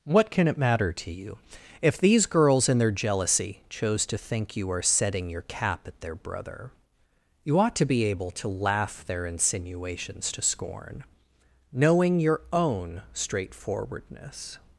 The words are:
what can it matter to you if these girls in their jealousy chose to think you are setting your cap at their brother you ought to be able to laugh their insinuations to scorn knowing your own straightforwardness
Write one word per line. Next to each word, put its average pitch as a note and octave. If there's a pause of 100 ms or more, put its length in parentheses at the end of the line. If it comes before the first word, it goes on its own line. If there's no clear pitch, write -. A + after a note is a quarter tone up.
what G3+
can F3
it D3
matter A#2
to -
you F#2+ (440)
if D#3
these G#3
girls C#3+
in B2+
their A2+
jealousy G2
chose G#2+
to G#2+
think -
you F#2+
are F2+
setting F#2+
your E2+
cap -
at -
their E2
brother F#2 (720)
you D3+
ought A3+
to D#3+
be B2
able F#2+
to -
laugh G2+
their F2
insinuations F2
to -
scorn - (680)
knowing F3
your D#3 (120)
own G2 (100)
straightforwardness - (180)